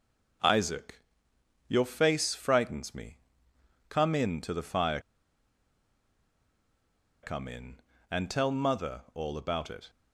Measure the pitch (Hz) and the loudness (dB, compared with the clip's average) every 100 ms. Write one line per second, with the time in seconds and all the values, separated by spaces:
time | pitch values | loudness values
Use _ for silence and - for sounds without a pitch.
0 | _ _ _ _ 85 110 85 76 - - | _ _ _ _ 4 4 2 -4 -8 -20
1 | _ _ _ _ _ _ _ 120 123 - | _ _ _ _ _ _ _ 2 2 4
2 | 160 156 - - - 127 117 76 67 65 | 4 4 -2 -2 4 4 4 -6 -10 -12
3 | 55 - _ _ _ _ _ _ _ - | -14 -18 _ _ _ _ _ _ _ 2
4 | 160 151 113 82 - 85 80 92 85 73 | 2 2 0 -2 -4 -6 -2 0 0 0
5 | - _ _ _ _ _ _ _ _ _ | -6 _ _ _ _ _ _ _ _ _
6 | _ _ _ _ _ _ _ _ _ _ | _ _ _ _ _ _ _ _ _ _
7 | _ _ - 73 65 60 64 64 _ _ | _ _ -8 -8 -8 -12 -14 -18 _ _
8 | _ 90 90 135 135 135 139 123 80 64 | _ -4 -2 0 0 0 0 0 -4 -8
9 | - - 78 73 71 82 76 62 - _ | -14 -6 -6 -4 -4 -4 -6 -12 -16 _
10 | _ | _